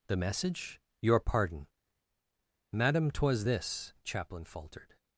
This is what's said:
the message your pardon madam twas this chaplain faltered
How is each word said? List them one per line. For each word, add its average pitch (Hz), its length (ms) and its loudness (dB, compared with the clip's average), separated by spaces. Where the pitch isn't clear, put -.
the 98 100 0
message 104 600 -4
your 113 180 6
pardon 85 480 0
madam 143 400 2
twas 123 360 2
this - 580 -4
chaplain 90 420 -6
faltered - 540 -14